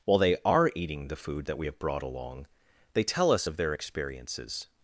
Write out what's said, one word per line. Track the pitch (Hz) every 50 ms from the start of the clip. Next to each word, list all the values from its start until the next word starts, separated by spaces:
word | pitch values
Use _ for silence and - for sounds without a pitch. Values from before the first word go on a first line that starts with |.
| _
While | - 101
they | 98 95 92 90 - _
are | 98 - 165 170 156 -
eating | 82 87 78 76 73 69
the | 69 76
food | - - 76 71 76 73
that | 80 76
we | 69 80
have | 73 71 _
brought | - 76 71 71
along, | 69 65 64 64 64 62 64 65 73 _ _ _ _ _ _ _ _ _
they | _ 110
tell | 110 - - 170 180 170
us | 123 95 -
of | 85 78
their | 80 85 76
experiences. | 76 - - - _ 78 71 69 67 62 - - - - 60 55 - - - _ _ _